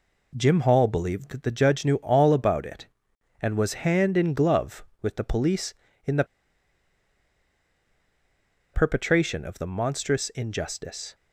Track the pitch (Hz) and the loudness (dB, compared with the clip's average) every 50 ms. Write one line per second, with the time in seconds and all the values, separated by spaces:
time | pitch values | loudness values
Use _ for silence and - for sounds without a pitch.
0 | _ _ _ _ _ _ - 123 117 131 170 175 139 127 123 131 127 110 107 87 | _ _ _ _ _ _ -8 0 2 4 4 4 4 4 4 4 4 2 0 -2
1 | 87 90 92 - 139 - - 131 - 123 117 - 135 139 147 143 - 139 139 - | -2 -2 -4 -6 -8 -12 -14 -6 -6 -6 0 2 2 2 2 2 0 0 0 0
2 | - - 120 139 147 151 151 139 - 110 87 73 71 - - - - _ _ _ | 0 2 4 4 6 6 4 4 2 0 0 0 -4 -8 -14 -16 -20 _ _ _
3 | _ _ _ _ _ _ _ _ - 110 107 107 107 104 - - - 170 170 185 | _ _ _ _ _ _ _ _ -4 -2 0 0 -2 -2 -2 -4 -2 0 2 2
4 | 196 196 190 180 175 170 147 127 143 170 151 85 60 67 - - - - _ _ | 2 2 2 2 0 0 2 2 2 4 4 2 0 -2 -12 -18 -20 -20 _ _
5 | - - _ - - - - 113 127 165 190 185 - - - _ _ _ _ _ | -6 -6 _ -4 -4 -2 -2 0 0 0 -2 -2 -6 -10 -14 _ _ _ _ _
6 | _ - 139 143 139 _ _ _ _ _ _ _ _ _ _ _ _ _ _ _ | _ -2 -2 -2 -2 _ _ _ _ _ _ _ _ _ _ _ _ _ _ _
7 | _ _ _ _ _ _ _ _ _ _ _ _ _ _ _ _ _ _ _ _ | _ _ _ _ _ _ _ _ _ _ _ _ _ _ _ _ _ _ _ _
8 | _ _ _ _ _ _ _ _ _ _ _ _ _ _ _ - 160 151 - - | _ _ _ _ _ _ _ _ _ _ _ _ _ _ _ 0 0 2 0 -4
9 | - - 165 170 160 - - 82 67 - 92 - 85 90 92 98 113 135 143 - | 0 2 2 2 2 0 -6 -8 -8 -10 -10 -10 -8 -8 -4 -4 -4 -4 -4 -6
10 | - - 143 131 - - - - 120 113 101 - 82 - - - - 85 - - | -2 -2 -2 -2 -2 -8 -8 -8 -8 -6 -6 -6 -8 -8 -10 -12 -12 -12 -12 -14
11 | - - - _ _ _ | -16 -16 -18 _ _ _